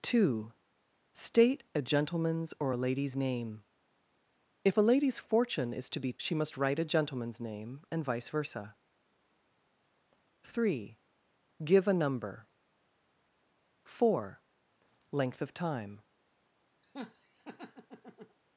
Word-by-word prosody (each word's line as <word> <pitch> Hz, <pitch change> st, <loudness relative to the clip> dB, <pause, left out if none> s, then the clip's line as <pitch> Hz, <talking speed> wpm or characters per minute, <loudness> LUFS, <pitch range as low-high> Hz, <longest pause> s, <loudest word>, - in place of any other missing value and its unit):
Two, 120 Hz, -, +2 dB, 0.6 s
"State 245 Hz, +4 st, +4 dB
a 150 Hz, -, +2 dB
gentleman's 165 Hz, +4 st, 0 dB
or 140 Hz, -3 st, 0 dB
a 125 Hz, -, -1 dB
lady's 130 Hz, +2 st, -1 dB
name." 120 Hz, -5 st, -3 dB, 1.0 s
(If 195 Hz, +1 st, +4 dB
a 210 Hz, -, +7 dB
lady's 260 Hz, +1 st, +4 dB
fortune 220 Hz, -, +1 dB
is 130 Hz, -, -6 dB
to -, -, -3 dB
be 130 Hz, -2 st, -3 dB
she 175 Hz, -, -2 dB
must 155 Hz, -1 st, -2 dB
write 140 Hz, +2 st, +1 dB
a 165 Hz, -, +2 dB
gentleman's 135 Hz, -7 st, -1 dB
name 115 Hz, +6 st, -9 dB
and 165 Hz, -1 st, -3 dB
vice 120 Hz, -3 st, -3 dB
versa.) 145 Hz, -9 st, -5 dB, 1.7 s
Three. 135 Hz, -, -2 dB, 0.7 s
"Give 195 Hz, +5 st, +6 dB
a 200 Hz, -, +5 dB
number." 130 Hz, -, -2 dB, 1.4 s
Four. -, -, 0 dB, 0.7 s
"Length 135 Hz, -1 st, -2 dB
of 140 Hz, -, -6 dB
time." 115 Hz, -, -5 dB
140 Hz, 105 wpm, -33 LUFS, 120-165 Hz, 1.7 s, a